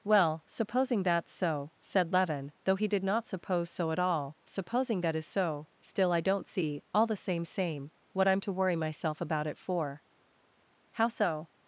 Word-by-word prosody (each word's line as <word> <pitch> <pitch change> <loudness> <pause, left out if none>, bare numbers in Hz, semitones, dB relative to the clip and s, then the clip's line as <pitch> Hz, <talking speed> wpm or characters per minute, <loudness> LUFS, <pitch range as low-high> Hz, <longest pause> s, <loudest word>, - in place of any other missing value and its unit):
"Well, 175 -7 +5
supposing 240 -1 +1
that's 170 -2 +1
so," 155 -4 -2
said 180 -4 +1
Levin, 155 -6 +1
though 190 0 +3
he 215 +2 +1
did 200 -2 +1
not 220 +4 +1
suppose 175 -2 -1
so 170 -1 -1
at 160 - -1
all, 160 -5 0
"supposing 225 +2 -1
that 165 -2 +1
is 155 -1 -3
so, 155 -6 -1
still 185 -2 +1
I 170 - +3
don't 195 +2 +1
see, 155 -7 -2
all 220 +2 +6
the 220 -2 -1
same 170 -3 -2
same, 155 -5 -3 0.2
what 190 0 +4
I'm 190 +1 +4
to 195 - -2
worry 185 -2 +2
myself 155 -1 -2
about 155 -1 -1
it 150 - -4
for." 155 -6 -3 0.9
"How 225 0 +3
so?" 170 -8 -1
180 Hz, 185 wpm, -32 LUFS, 160-195 Hz, 0.9 s, all